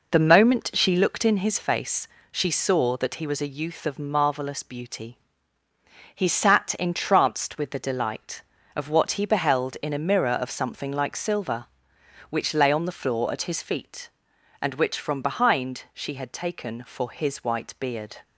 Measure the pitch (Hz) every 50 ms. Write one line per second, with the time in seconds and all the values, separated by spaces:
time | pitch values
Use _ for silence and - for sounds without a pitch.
0 | _ _ - 160 160 156 165 196 220 240 262 - - - - - - 190 180 175
1 | 190 - - - - 226 214 190 185 214 202 - - - 123 120 - - - -
2 | - _ - - _ _ - - - 180 - - - - 190 165 127 120 123 127
3 | - 123 - - 160 147 147 - 147 143 135 143 160 170 165 - - 156 135 151
4 | 147 143 147 147 147 147 143 - 143 143 143 - - _ 135 120 123 117 - -
5 | 113 117 120 _ _ _ _ _ _ _ _ _ _ _ _ _ _ _ - -
6 | - - _ - 190 175 - - - 202 202 - - - - - 180 175 175 -
7 | - - 202 180 143 123 - - - - - - 147 - - 131 - 135 127 127
8 | 120 110 110 - _ - - - _ _ _ _ _ _ _ - 139 143 151 160
9 | - - - - 202 202 220 185 156 156 135 131 127 131 - - - 156 147 147
10 | 156 175 202 196 143 123 123 - 127 - - - 135 127 - - 139 139 139 143
11 | 143 - - - - - 208 208 185 143 120 117 120 _ _ _ _ _ _ _
12 | _ - - - - _ - 156 - - - 151 143 139 147 156 170 175 - -
13 | - 135 120 113 117 - - - - - 127 - - - 175 131 - _ - -
14 | - - _ _ _ _ _ _ _ _ _ _ - 139 131 135 160 - - -
15 | - - 143 139 - 143 - - 247 240 180 135 127 131 127 - - _ _ -
16 | - - 143 127 131 120 - - - 175 170 - - 120 113 117 120 - - -
17 | 127 120 - - 165 143 135 - - 123 117 113 - - - _ 131 127 120 110
18 | 107 107 - - - _ _